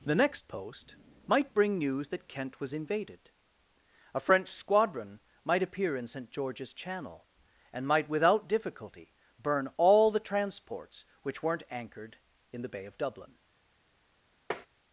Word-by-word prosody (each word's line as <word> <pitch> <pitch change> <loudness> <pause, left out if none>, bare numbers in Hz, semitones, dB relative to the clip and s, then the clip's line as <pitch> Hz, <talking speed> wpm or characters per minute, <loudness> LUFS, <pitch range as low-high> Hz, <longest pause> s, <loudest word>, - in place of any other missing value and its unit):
The 150 +1 +1
next 280 +7 +3
post - - -7 0.3
might 275 -1 +3
bring 205 -1 +4
news 140 -2 -1
that 180 - -8
Kent 135 -1 -8
was 140 -1 -4
invaded. 190 +7 -5 0.9
A - - +1
French 190 0 +5
squadron 190 - +1 0.3
might 180 - +3
appear 185 -3 -1
in 125 -2 -6
Saint 125 -2 -7
George's 135 -3 -5
Channel, 185 +1 -8 0.4
and 125 +2 -6
might 150 +1 +3
without 170 +7 +5
difficulty 110 - -4 0.3
burn 145 -2 0
all 205 +5 +9
the 215 0 +1
transports 205 -2 -4 0.2
which 135 - -6
weren't 165 0 0
anchored 115 -2 -11 0.3
in 120 0 -9
the 125 - -6
Bay 100 -1 -9
of 100 0 -17
Dublin. - - -6
155 Hz, 140 wpm, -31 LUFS, 130-200 Hz, 0.9 s, all